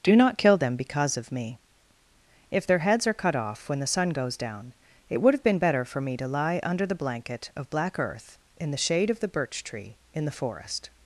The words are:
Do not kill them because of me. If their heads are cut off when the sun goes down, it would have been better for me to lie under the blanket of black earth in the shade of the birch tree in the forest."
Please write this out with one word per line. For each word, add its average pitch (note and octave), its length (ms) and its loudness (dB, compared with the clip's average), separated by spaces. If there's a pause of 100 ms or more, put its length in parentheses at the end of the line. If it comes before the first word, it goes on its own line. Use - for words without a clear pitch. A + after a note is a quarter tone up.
Do G3 120 8
not B3+ 240 6
kill G3+ 180 8
them B2+ 180 0
because C#3 400 -2
of A#2 160 -8
me. B2 280 -6 (880)
If F#3+ 160 -2
their F3+ 140 4
heads G#3 260 2
are A3 80 2
cut F3 220 0
off G#2+ 340 -6
when C#3+ 100 -2
the C#3 80 -4
sun F3+ 220 0
goes C3 260 -2
down, A#2 380 -10 (360)
it A#2+ 120 -2
would C4 140 6
have C4+ 80 -12
been G3 160 2
better D3+ 260 2
for C3+ 160 -6
me C3 160 -4
to C3 100 -6
lie D3+ 360 -2
under F3+ 240 -2
the F#3 80 -2
blanket B2 600 -8
of C#3 140 -10
black D#3+ 300 -4
earth A2 400 -6 (180)
in D3+ 140 -4
the C#3 60 -4
shade F#3 340 2
of A3 80 -2
the G#3+ 80 -4
birch - 360 -4
tree G#2 340 -14 (160)
in D#3 120 -2
the C#3+ 60 -2
forest." - 600 -8 (140)